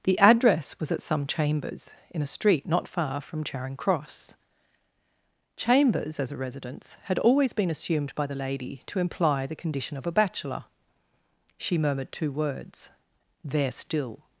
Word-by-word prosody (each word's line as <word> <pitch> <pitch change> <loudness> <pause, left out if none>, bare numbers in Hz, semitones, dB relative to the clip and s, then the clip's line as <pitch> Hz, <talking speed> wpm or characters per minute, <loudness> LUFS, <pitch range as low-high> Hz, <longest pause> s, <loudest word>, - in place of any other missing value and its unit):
The 190 -1 +3
address 215 - +7
was 155 - -3
at - - 0
some 150 -2 0
chambers 150 -1 -2 0.2
in 160 - -4
a 145 - -2
street 170 0 +2
not 175 +2 +1
far 145 -5 -2
from 155 +1 -6
Charing 135 -1 -5
Cross. 155 -4 -2 1.2
'Chambers,' 245 - +3
as 135 -2 -2
a 145 - -7
residence, 130 -1 -8
had 185 -2 0
always 260 +1 +5
been 200 -5 +1
assumed 150 -3 -1
by 150 - 0
the 140 - -6
lady 135 -1 -5
to 195 - -3
imply 160 -6 +1
the 155 - -6
condition 150 -3 -4
of 135 - -7
a - - 0
bachelor. 210 +1 0 0.9
She 175 - 0
murmured 140 -4 -1
two 155 -3 -2
words, 145 0 -4 0.5
'There 140 -2 0
still. 135 -7 -3
150 Hz, 160 wpm, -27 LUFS, 140-180 Hz, 1.2 s, address